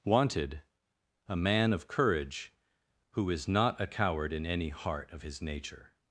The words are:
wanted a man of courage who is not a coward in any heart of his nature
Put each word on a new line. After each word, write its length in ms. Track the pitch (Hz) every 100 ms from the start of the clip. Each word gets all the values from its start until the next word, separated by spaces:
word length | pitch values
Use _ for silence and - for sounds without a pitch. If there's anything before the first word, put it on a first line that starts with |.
wanted 580 | 101 117 139 80 71 71 _ _ _ _ _ _ -
a 80 |
man 380 | 90 92 107 113
of 140 | 98 -
courage 640 | - 127 80 69 - - _ _ _ _ _ _
who 180 | - 92
is 180 | 82 -
not 320 | 101 120 -
a 60 |
coward 480 | 98 - 98 78 76
in 120 | 78
any 240 | 80 87 80
heart 420 | 71 92 73 -
of 100 | 78
his 200 | 78 73
nature 500 | 78 73 - - - _ _